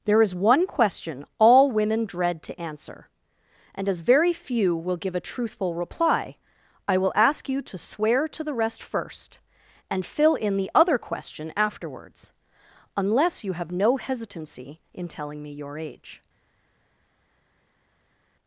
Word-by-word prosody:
"There 215 +1 +5
is 210 -4 +3
one 235 - +4
question 170 - -1
all 250 +5 +8
women 220 -1 +1
dread 175 -4 -2
to - - -9
answer, 155 -3 -9 0.7
and 195 0 -5
as 190 -3 0
very 285 - +5
few 235 - 0
will 175 +2 -3
give 185 +1 -5
a 180 - -1
truthful 200 -8 -4
reply, 175 - -1 0.5
I 190 -2 +3
will 190 0 +1
ask 225 +8 +4
you 270 0 -2
to 190 - -9
swear 225 - +1
to 315 0 -6
the 300 -2 -5
rest 225 -1 -1
first - - -6 0.5
and 185 - -1
fill 305 - +3
in 205 -2 -1
the 190 -1 -3
other 320 -4 +6
question 160 -7 -8
afterwards, 210 0 -4 0.6
unless 230 - +2
you 190 -2 -3
have 175 -1 -7
no 210 +9 +2
hesitancy 165 - -5
in 180 -1 -8
telling 150 -2 -7
me 150 - -11
your 145 0 -10
age." 160 -1 -11
200 Hz, 145 wpm, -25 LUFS, 175-245 Hz, 0.7 s, all